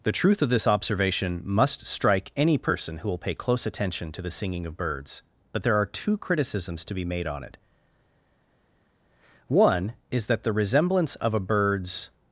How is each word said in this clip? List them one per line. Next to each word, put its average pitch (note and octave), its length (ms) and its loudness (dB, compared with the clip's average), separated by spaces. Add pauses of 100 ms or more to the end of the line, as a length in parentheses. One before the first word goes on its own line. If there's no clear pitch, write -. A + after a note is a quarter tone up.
The - 80 2
truth G3+ 300 2
of C3 80 2
this A#2+ 160 2
observation F#2+ 760 0
must G#2 420 0
strike - 500 0
any D3+ 220 2
person E2 400 -4
who G#2 120 -4
will F2+ 100 -4
pay F2 160 -4
close - 320 -2
attention F#2 460 -4
to F2+ 100 -10
the F2 80 -4
singing F2+ 340 -4
of D#2+ 100 -8
birds; C#2+ 460 -6 (300)
but G#2 100 -4
there G#2+ 180 2
are G#2 60 2
two - 320 -2
criticisms G#2+ 680 -2
to G2+ 100 -8
be F#2 100 -4
made F2 220 -4
on D2 160 -6
it. - 160 -18 (1900)
One A#2 460 4 (160)
is A#2+ 160 0
that A#2 160 2
the A2 100 2
resemblance D3+ 640 2
of A2+ 180 0
a G#2+ 80 2
bird's G2+ 680 0 (220)